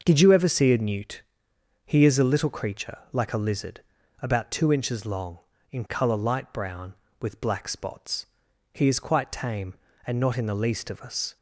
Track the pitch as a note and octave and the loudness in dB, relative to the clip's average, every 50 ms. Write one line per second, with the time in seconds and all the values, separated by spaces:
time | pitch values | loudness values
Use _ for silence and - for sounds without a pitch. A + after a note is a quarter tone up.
0 | - - D#3+ C#3+ F3+ F#3+ F#3+ F3+ F3+ E3+ - - C#3 B2+ B2 A2+ A2 G#2 G2+ G2 | 6 4 6 8 8 8 8 6 4 2 2 4 4 4 4 4 2 -2 -4 -6
1 | - - - - _ _ _ _ _ _ _ _ _ _ _ _ _ - - D3 | -8 -12 -16 -20 _ _ _ _ _ _ _ _ _ _ _ _ _ 0 4 6
2 | D3 D3 B2+ C3+ C3+ B2+ C#3+ D3 - D3 - - - G#2+ G2+ - - - - - | 6 6 6 4 2 2 2 0 0 -2 -4 -4 -6 -6 -6 -8 -10 -12 -12 -18
3 | - _ - B2+ A2+ - - G#2+ G#2 G#2+ G#2 F#2+ - F2 F#2 - _ _ _ _ | -18 _ -4 -4 -2 -2 -2 -2 -2 -2 -4 -4 -6 -12 -14 -14 _ _ _ _
4 | _ _ _ _ - B2 B2+ A#2 - _ - - E3 D3+ D3+ C#3 B2 - B2 G#2+ | _ _ _ _ -4 -2 -2 -2 -2 _ -4 0 2 2 2 0 0 -4 -6 -6
5 | G2+ A2 G2 F#2 F#2 F2 E2+ - _ _ _ _ _ _ - B2+ A2+ _ - - | -6 -6 -6 -6 -6 -8 -10 -14 _ _ _ _ _ _ -10 -10 -8 _ -4 0
6 | C3+ A#2+ A2+ G#2 G#2 A2+ B2 C3 B2+ _ - A#2 G2+ F#2 F2+ F2+ F#2 F#2 F#2+ _ | 0 0 0 0 0 -2 -4 -4 -6 _ -8 -8 -8 -8 -8 -10 -12 -14 -16 _
7 | _ _ _ _ - G#2+ - _ - A2+ G2+ F#2+ - - - - - F#2+ - - | _ _ _ _ -8 -8 -8 _ -4 -4 -4 -4 -6 -12 -10 -8 -10 -10 -10 -12
8 | _ - - - - _ _ _ _ _ _ _ _ _ _ - D3 C3+ B2+ - | _ -10 -10 -10 -10 _ _ _ _ _ _ _ _ _ _ 0 0 2 2 0
9 | - - D#3+ C#3+ B2+ - - - - A#2+ A2 G#2 F#2+ F#2 - _ _ _ _ _ | -2 -2 -2 -2 -2 -4 -10 -8 -6 -6 -6 -6 -8 -10 -12 _ _ _ _ _
10 | _ - A#2+ A#2+ C3 C3 A#2 B2+ A2+ G#2+ G2+ G2+ A2 A#2 A2 - - - G2+ - | _ -4 -2 0 0 0 0 0 -2 -2 -2 0 0 -2 -2 -4 -6 -10 -12 -12
11 | - A#2+ - - - - - _ | -12 -10 -8 -8 -8 -8 -10 _